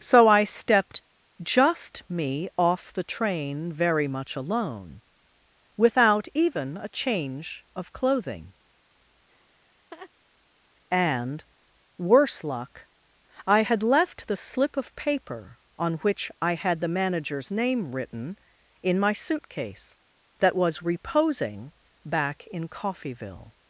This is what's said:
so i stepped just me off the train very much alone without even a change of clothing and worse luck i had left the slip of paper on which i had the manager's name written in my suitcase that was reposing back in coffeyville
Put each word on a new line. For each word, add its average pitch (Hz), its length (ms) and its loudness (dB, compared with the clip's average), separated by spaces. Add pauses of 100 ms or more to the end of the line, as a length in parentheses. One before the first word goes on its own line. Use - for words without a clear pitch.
so 240 240 8
i 208 180 6
stepped - 580 0 (400)
just - 640 2
me 160 480 -2
off 175 340 2
the 185 120 -4
train 160 680 -4
very 156 360 2
much 135 280 -6
alone 135 680 -6 (760)
without 220 560 4
even 170 440 0
a 214 120 -10
change 151 880 -4
of - 180 -10
clothing 139 600 -2 (2500)
and 147 500 0 (540)
worse 214 480 4
luck 123 420 -8 (580)
i 214 180 4
had 214 200 0
left 277 460 0
the 202 100 -2
slip - 400 -2
of - 180 -6
paper 131 640 -6 (220)
on 165 160 0
which - 440 -2
i 170 140 0
had 170 280 -2
the 170 140 -2
manager's 170 560 -2
name 220 420 -2
written 127 440 -8 (460)
in 185 160 2
my 202 140 2
suitcase - 840 -8 (420)
that 185 160 4
was 175 280 0
reposing 170 880 -2 (320)
back 147 480 -4
in 165 160 -6
coffeyville 110 840 -10 (160)